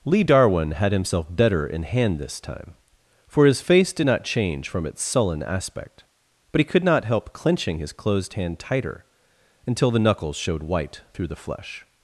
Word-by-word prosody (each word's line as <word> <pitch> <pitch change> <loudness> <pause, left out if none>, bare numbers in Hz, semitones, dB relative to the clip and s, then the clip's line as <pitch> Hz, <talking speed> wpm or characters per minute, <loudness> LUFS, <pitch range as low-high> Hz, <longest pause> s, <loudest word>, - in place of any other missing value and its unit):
Lee 200 +3 +3
Darwin 115 - +5
had 100 +3 0
himself 90 -4 -1
better 90 -5 +2
in 80 +3 -7
hand 110 -5 0
this 75 - -8
time, - - -14 0.5
for 145 -1 +4
his 140 -4 +5
face 185 +1 +5
did 160 -5 -1
not 130 -4 +2
change 85 - -2
from - - -5
its - - -7
sullen 80 -3 0
aspect, 95 +3 -8 0.5
but 155 - +3
he 155 - +5
could 185 +4 +2
not 160 - +3
help 110 -2 -2
clenching 155 - -1
his 75 -2 -9
closed 100 -3 -3
hand 85 -4 -6
tighter 130 -1 -5 0.6
until 125 +1 +1
the 115 - +2
knuckles 100 -9 +1
showed 80 -1 -4
white 80 -3 -5
through - - -6
the - - -10
flesh. - - -11
100 Hz, 185 wpm, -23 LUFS, 85-130 Hz, 0.6 s, Darwin